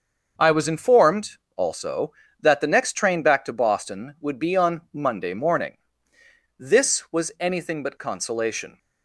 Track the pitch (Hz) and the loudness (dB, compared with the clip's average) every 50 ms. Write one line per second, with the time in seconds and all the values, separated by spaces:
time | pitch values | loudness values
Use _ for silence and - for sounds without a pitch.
0 | _ _ _ _ _ _ _ - 156 160 156 156 151 160 160 151 - - 247 233 | _ _ _ _ _ _ _ 2 2 4 4 2 0 -2 -6 -2 2 6 6 8
1 | 175 156 185 214 208 - - _ _ _ _ - 92 82 78 - - 78 67 87 | 6 6 4 0 -8 -10 -16 _ _ _ _ -2 -2 -2 -2 -6 -8 -6 -4 -4
2 | 135 156 _ _ _ _ _ _ - 151 143 - 156 147 175 247 254 - - - | -6 -6 _ _ _ _ _ _ 2 2 2 4 2 2 2 2 0 0 -6 -2
3 | - 190 180 170 139 160 143 139 - - 127 113 120 110 104 95 - - 101 95 | 0 0 0 2 2 2 2 2 0 -8 -2 0 2 2 2 0 -2 -10 -12 -12
4 | 113 139 143 _ 151 147 139 117 156 170 185 190 175 170 170 160 _ _ - 147 | -12 -14 -16 _ -6 -6 -4 -4 -4 -2 0 2 2 0 0 -4 _ _ -10 -4
5 | 147 131 113 92 87 90 92 104 139 170 170 143 95 67 _ _ _ _ _ _ | -4 -4 -4 -2 -6 -6 -6 -4 -2 -2 0 0 -2 -6 _ _ _ _ _ _
6 | _ _ _ _ _ _ _ _ _ _ _ _ 127 131 185 254 277 - - - | _ _ _ _ _ _ _ _ _ _ _ _ -2 2 4 4 4 2 -2 -2
7 | - _ - 165 165 160 - _ 175 180 185 175 151 - 165 151 131 139 - _ | -4 _ -2 -2 -2 -2 -6 _ -4 -2 -2 -4 -6 -6 -8 -6 -6 -8 -8 _
8 | - 131 101 90 - - 117 113 113 113 104 - - 69 58 _ _ _ _ _ | -8 -8 -6 -6 -6 -6 -2 -2 -2 -2 -2 -6 -10 -12 -18 _ _ _ _ _